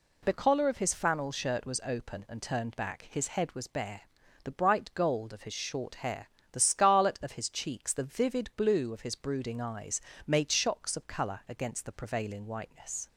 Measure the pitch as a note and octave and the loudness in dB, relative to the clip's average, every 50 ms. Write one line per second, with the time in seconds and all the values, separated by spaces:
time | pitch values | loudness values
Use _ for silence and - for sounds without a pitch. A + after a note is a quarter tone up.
0 | _ _ _ _ - G3 F#3+ - - C4+ C#4+ C#4+ D4 C#4 B3+ - G3 F3+ - - | _ _ _ _ -2 -2 -2 4 4 4 6 6 4 0 2 0 0 -2 0 2
1 | - E3+ D#3+ D#3 C#3 C#3 C3+ - - C3+ B2 - - C3 B2+ - - C3 B2+ A#2 | 2 2 2 2 -2 -4 -4 -2 0 0 0 0 -2 -4 -6 -4 -4 -4 -4 -4
2 | - - - G2 G2 - A#2 A2+ - - C3+ A#2+ A2+ A#2 - - A2 G2 - - | -4 -8 -10 -12 -10 -10 -10 -10 -6 -4 -2 -2 -2 -4 -4 -4 -6 -6 -6 -10
3 | - - - D3+ C3 - - G3 E3+ - - B2+ B2 - _ C#3+ A2 G2+ G2+ G2+ | -14 -6 -4 -4 -4 -2 0 -2 -2 -2 -4 -10 -10 -6 _ -6 -6 -6 -8 -14
4 | - _ _ _ _ _ _ _ _ C3+ - - - F#3 G#3+ G#3 - - _ - | -18 _ _ _ _ _ _ _ _ -10 -2 4 6 6 6 4 2 -6 _ 2
5 | F3 D#3+ C3 A2 A2 A2 A2+ G#2 - A2 - - - - - C3+ B2 - - - | 2 2 2 0 -2 -6 -12 -12 -10 -8 -6 -6 -6 -4 -4 -4 -6 -6 -8 -6
6 | - B2+ G#2 - - _ _ _ _ _ - B2+ - - - - G3 G3 G3 G3 | -4 -4 -4 -4 -10 _ _ _ _ _ 2 4 4 4 6 6 8 8 8 8
7 | F#3+ G3 - - - C3+ - - - - - - - D#3 B2 G#2 _ - - - | 6 4 2 0 -10 -10 -6 -6 -6 -6 -6 -4 -4 -4 -6 -4 _ -4 -2 -2
8 | C3 C#3 - - B3 C4 A3+ B3+ A#3 - _ - G#3+ G#3+ G#3+ E3 B2+ A2+ A2+ A2 | -4 -4 0 0 0 2 2 -2 -4 -4 _ 2 4 4 4 4 2 0 -6 -6
9 | - B2+ - _ - C#3 C#3 C3+ B2 B2 A2+ A#2+ A#2+ A#2 A2+ G#2 G2+ G2+ - - | -6 -8 -8 _ -4 -4 -2 -2 -2 -4 -4 -4 -4 -4 -4 -8 -6 -6 -6 -6
10 | - - - - - - D3+ D3+ D3+ - - - - A#3+ - _ - - - D#3 | -6 -12 -20 -14 0 4 4 4 4 4 0 2 2 2 0 _ -4 -6 -6 -6
11 | _ - - - C3+ G2+ G2 - - - B2 - C3 A#2 A2+ - - - - - | _ -8 -2 -2 -2 -2 -2 -8 -10 -12 -6 -4 -4 -4 -4 -6 -8 -8 -10 -8
12 | B2+ A2 B2+ A2+ A2 G#2 G2+ G2+ G#2 A2 A2+ A2 - _ _ - - - - - | -6 -2 -2 -2 -2 -2 -6 -8 -8 -8 -8 -8 -8 _ _ -18 -12 -8 -8 -8
13 | - _ _ | -8 _ _